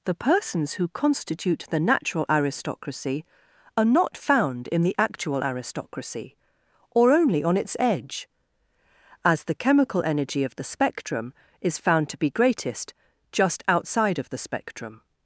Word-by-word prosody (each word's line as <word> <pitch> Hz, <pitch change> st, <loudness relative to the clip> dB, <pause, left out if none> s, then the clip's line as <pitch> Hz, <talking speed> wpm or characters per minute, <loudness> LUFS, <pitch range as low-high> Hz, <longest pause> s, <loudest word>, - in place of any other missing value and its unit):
The 180 Hz, -, -1 dB
persons 185 Hz, -, +1 dB
who 180 Hz, -, -2 dB
constitute 180 Hz, -, -2 dB
the 160 Hz, -, 0 dB
natural 160 Hz, 0 st, +1 dB
aristocracy 145 Hz, -1 st, -2 dB, 0.5 s
are 220 Hz, -, +4 dB
not 285 Hz, +11 st, +3 dB
found 135 Hz, -, +1 dB
in 170 Hz, 0 st, +1 dB
the 180 Hz, +3 st, +1 dB
actual 155 Hz, -10 st, -1 dB
aristocracy, 125 Hz, -3 st, -6 dB, 0.5 s
or 240 Hz, +1 st, +6 dB
only 285 Hz, -, +4 dB
on 170 Hz, +2 st, +2 dB
its 200 Hz, -, +1 dB
edge; 250 Hz, -, -1 dB, 1.0 s
as 165 Hz, -3 st, +4 dB
the 165 Hz, -, -3 dB
chemical 270 Hz, -, +3 dB
energy 145 Hz, -2 st, -1 dB
of 130 Hz, -, -5 dB
the -, -, -8 dB
spectrum 120 Hz, +3 st, -1 dB, 0.3 s
is 175 Hz, -5 st, 0 dB
found 160 Hz, -4 st, +2 dB
to -, -, -8 dB
be 150 Hz, -2 st, 0 dB
greatest 245 Hz, 0 st, 0 dB, 0.4 s
just 190 Hz, -5 st, +2 dB
outside 190 Hz, +1 st, +3 dB
of 135 Hz, -, -6 dB
the -, -, -7 dB
spectrum. -, -, -6 dB
170 Hz, 140 wpm, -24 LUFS, 145-225 Hz, 1.0 s, or